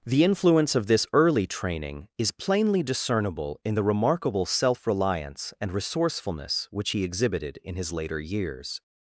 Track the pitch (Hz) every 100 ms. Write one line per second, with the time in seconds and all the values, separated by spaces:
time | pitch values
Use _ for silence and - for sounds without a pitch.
0 | 120 131 175 202 180 160 151 127 101 110
1 | - 135 165 139 92 - 92 82 73 71
2 | 90 - 110 - - 196 220 190 131 131
3 | - 113 104 80 73 73 107 107 101 104
4 | 117 170 139 98 90 - 131 123 - 98
5 | 95 87 73 71 - - 104 98 - 165
6 | 165 - - 78 - - - 98 104 107
7 | 92 90 120 90 73 69 87 90 82 82
8 | 78 78 78 104 87 65 - - _ _